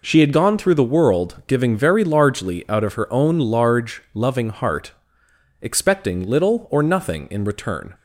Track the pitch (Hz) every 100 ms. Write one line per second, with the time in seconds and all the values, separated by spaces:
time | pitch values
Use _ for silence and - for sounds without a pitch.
0 | - 160 147 147 196 208 185 156 120 156
1 | 143 90 90 - - 131 123 107 147 208
2 | 185 151 143 120 92 87 - 107 104 -
3 | 107 123 151 165 117 113 120 120 117 -
4 | _ 104 123 127 110 - 120 76 - _
5 | _ _ _ _ _ _ - - - 190
6 | - 90 92 135 190 226 - 147 151 185
7 | - 80 69 101 101 101 - 82 - -